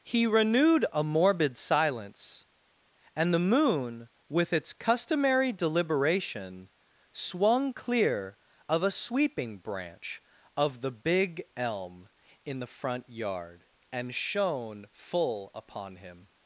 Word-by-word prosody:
He 235 -1 +2
renewed 230 +9 +5
a 150 - 0
morbid 155 -3 +2
silence, 125 -8 -1 0.7
and 165 +3 +1
the 170 - +4
moon, 150 - +1 0.2
with 170 +3 0
its 160 -3 +1
customary 260 +2 +2
deliberation, 155 - -1 0.4
swung 225 +9 +3
clear 215 - -1 0.3
of 160 +2 +1
a 195 +1 +2
sweeping 235 - +2
branch 90 -2 -9 0.3
of 145 -4 0
the 135 - -4
big 170 - 0
elm 95 -6 -6 0.4
in 140 -3 -7
the 125 - -8
front 125 0 -7
yard 90 -7 -8 0.3
and 125 0 -6
shone 120 - -2
full 105 - -3
upon 100 -3 -13
him. 90 +1 -19
150 Hz, 115 wpm, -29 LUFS, -, 0.7 s, renewed